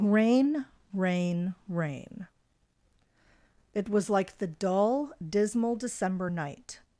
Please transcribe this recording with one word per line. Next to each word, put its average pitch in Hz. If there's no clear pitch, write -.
Rain, 247
rain, 180
rain. 165
It 208
was 208
like 190
the 202
dull, 202
dismal 214
December 185
night. 170